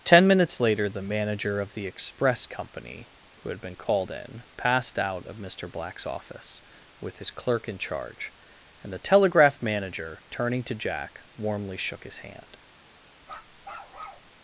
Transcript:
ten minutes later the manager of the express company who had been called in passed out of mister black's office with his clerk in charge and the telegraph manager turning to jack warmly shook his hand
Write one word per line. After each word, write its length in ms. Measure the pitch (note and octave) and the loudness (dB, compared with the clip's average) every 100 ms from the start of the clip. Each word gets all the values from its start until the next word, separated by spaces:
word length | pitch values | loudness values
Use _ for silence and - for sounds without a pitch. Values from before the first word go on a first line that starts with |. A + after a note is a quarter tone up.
ten 240 | - F3 F#3+ | 10 10 10
minutes 320 | F#3+ F3 - | 6 4 4
later 300 | A#2 G#2 G#2 | 4 4 0
the 120 | G2 | -2
manager 580 | G2 G#2+ G#2 G#2 G#2 G2+ | -2 -2 0 -2 -2 -2
of 140 | G2+ | -4
the 140 | - G2 | -6 -8
express 580 | - - - C3+ A#2 | -4 -6 0 2 2
company 600 | - - F2+ - A#1+ B1+ - - - - | -4 -6 -10 -12 -12 -14 -16 -20 -20 -12
who 60 | - | -10
had 120 | F#2+ | -8
been 140 | F#2 | -10
called 360 | F2+ - G#2 F2+ | -8 0 0 0
in 320 | C#2 - A#2+ - - | -8 -12 -16 -16 -2
passed 400 | B2 B2+ A#2+ - | 0 2 0 -4
out 280 | G2 F#2 - | -4 -4 -8
of 100 | G#2+ | -12
mister 300 | F#2+ - F2 | -8 -8 -6
black's 400 | E2+ E2+ - - | -8 -8 -8 -8
office 540 | D2+ - - - - - - - - | -8 -10 -12 -6 -6 -8 -20 -20 -12
with 180 | G#2 - | -12 -8
his 120 | G#2 | -10
clerk 360 | - - A#2 - | -4 -2 -2 -2
in 100 | G2 | -8
charge 540 | - C#2+ A#1 - - - - - - - | -6 -6 -8 -12 -14 -14 -20 -20 -20 -16
and 100 | - | -10
the 60 | F#2 | -8
telegraph 600 | - G3 F#3+ E3 D3 - | 4 6 8 8 6 6
manager 600 | A2+ G#2 F#2+ - E2 E2 - | -2 0 -2 -6 -10 -12 -12
turning 320 | - A#2+ B2 | -4 -2 -2
to 120 | A#2+ | -2
jack 460 | A2 G2 D#2 C#2+ - - - | -4 -2 -4 -8 -12 -20 -6
warmly 400 | G#2+ G#2 G2+ F#2 | -4 -2 -4 -6
shook 280 | - - | -6 -6
his 140 | - - | -12 -12
hand 400 | - - - - - - - - - - - - - - G5+ C6+ - - C6+ - - - | -14 -16 -20 -20 -20 -20 -20 -20 -20 -20 -16 -16 -16 -20 -16 -16 -16 -16 -16 -18 -20 -20